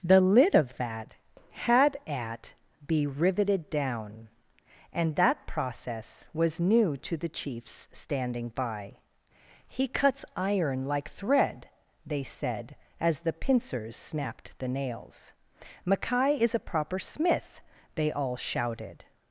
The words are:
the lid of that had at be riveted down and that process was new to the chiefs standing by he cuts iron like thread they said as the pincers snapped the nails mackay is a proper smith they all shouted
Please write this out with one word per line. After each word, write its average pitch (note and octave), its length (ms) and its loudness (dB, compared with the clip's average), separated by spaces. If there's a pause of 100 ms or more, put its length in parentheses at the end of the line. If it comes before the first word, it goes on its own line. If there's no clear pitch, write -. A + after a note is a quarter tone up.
the F#3 180 8
lid A3+ 340 6
of D3 220 4
that A2+ 380 -4 (360)
had C4 460 2 (100)
at A#2+ 480 -6 (320)
be D#3 180 2
riveted F3+ 640 0
down A2+ 600 -4 (640)
and E3 240 0
that F#3 300 2
process A#2+ 880 -6
was D#3+ 260 0
new F#3 380 2
to - 200 -6
the D#3+ 120 -6
chiefs - 640 -8
standing B2 580 -4
by A2 480 -6 (680)
he C4 200 -2
cuts - 380 2 (100)
iron F3 500 0
like C#3+ 240 -2
thread G3+ 580 0 (380)
they C#3+ 180 -4
said A#2 520 -6 (240)
as E3+ 220 0
the F3 120 -2
pincers B2 600 0
snapped - 640 -6
the B2+ 80 -4
nails B2+ 680 -6 (520)
mackay B3 540 0
is A3+ 160 2
a G#3+ 40 0
proper F3 400 -4
smith - 640 -2 (340)
they D3+ 160 0
all C3 240 -2
shouted A2+ 680 -4 (240)